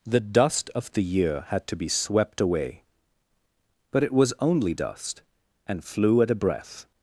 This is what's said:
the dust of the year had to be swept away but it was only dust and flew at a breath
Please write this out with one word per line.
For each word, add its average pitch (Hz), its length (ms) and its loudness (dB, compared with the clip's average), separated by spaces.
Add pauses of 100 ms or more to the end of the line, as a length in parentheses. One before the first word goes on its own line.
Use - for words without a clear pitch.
the 120 140 2
dust 113 540 2
of - 200 -8
the 107 100 0
year 87 440 0
had 98 200 -4
to - 80 -6
be 85 120 -6
swept - 540 -2
away 82 420 -2 (1080)
but 135 120 2
it 139 80 -4
was 131 280 4
only 135 340 0
dust - 500 -8 (460)
and 92 160 -6
flew 107 380 2
at 113 100 2
a 117 40 2
breath 92 500 -4 (180)